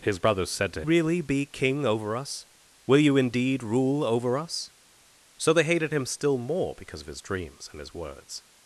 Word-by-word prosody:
His 100 Hz, -, -1 dB
brothers 95 Hz, -3 st, +1 dB
said 100 Hz, -4 st, -2 dB
to -, -, -7 dB
really 165 Hz, +1 st, +2 dB
be 140 Hz, -3 st, -2 dB
king 135 Hz, -1 st, -1 dB
over 110 Hz, +1 st, -1 dB
us? 140 Hz, +3 st, -7 dB, 0.4 s
Will 135 Hz, +4 st, +6 dB
you 145 Hz, -2 st, +5 dB
indeed 125 Hz, 0 st, +1 dB
rule 130 Hz, +6 st, 0 dB
over 120 Hz, +2 st, 0 dB
us?" 160 Hz, +4 st, -5 dB, 0.7 s
So 160 Hz, -, +3 dB
they 165 Hz, 0 st, +5 dB
hated 160 Hz, -1 st, 0 dB
him 140 Hz, -4 st, -1 dB
still 140 Hz, +2 st, 0 dB
more 120 Hz, -1 st, -4 dB
because -, -, -15 dB
of -, -, -16 dB
his -, -, -12 dB
dreams 90 Hz, -7 st, -9 dB
and -, -, -17 dB
his -, -, -15 dB
words. -, -, -12 dB
130 Hz, 195 wpm, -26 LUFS, 115-150 Hz, 0.7 s, Will